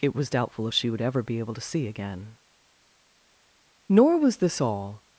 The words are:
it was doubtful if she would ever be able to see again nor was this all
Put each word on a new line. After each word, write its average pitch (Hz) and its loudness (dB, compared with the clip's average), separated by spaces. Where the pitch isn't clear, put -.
it 139 0
was 135 -2
doubtful 120 -2
if 113 -6
she - -2
would 113 -4
ever 127 0
be 113 -4
able 113 -6
to 120 -10
see 151 -4
again 101 -10
nor 269 8
was 277 2
this - 0
all 104 -4